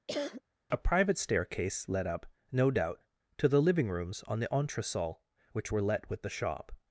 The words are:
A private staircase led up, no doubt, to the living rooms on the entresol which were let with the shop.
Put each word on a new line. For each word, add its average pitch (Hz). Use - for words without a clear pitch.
A -
private 185
staircase -
led 92
up, 85
no 131
doubt, 90
to 143
the 143
living 165
rooms 87
on 113
the 117
entresol 110
which -
were 107
let 101
with -
the 101
shop. -